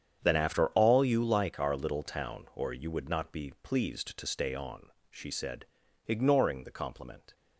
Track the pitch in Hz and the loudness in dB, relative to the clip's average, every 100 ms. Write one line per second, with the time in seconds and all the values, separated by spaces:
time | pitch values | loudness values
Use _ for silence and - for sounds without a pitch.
0 | _ _ 87 78 78 - 80 - 110 131 | _ _ 2 4 2 2 2 6 6 6
1 | 135 117 117 104 95 - 73 69 73 73 | 4 2 2 2 0 -2 -2 0 -2 -2
2 | - 76 64 53 - - 67 64 78 80 | -4 -6 -6 -8 -12 -6 -4 -4 -4 -4
3 | 69 82 78 80 71 - - 131 95 57 | -2 -4 -4 -8 -10 -12 -4 -2 -2 -6
4 | - - - - 67 65 67 53 - _ | -10 -8 -8 -4 -4 -4 -8 -10 -18 _
5 | _ - 71 - 67 60 - _ _ _ | _ -12 -8 -6 -6 -8 -14 _ _ _
6 | - 113 135 139 98 67 62 - 65 - | -4 2 4 4 4 0 -10 -8 -8 -8
7 | 64 53 - _ _ | -14 -14 -20 _ _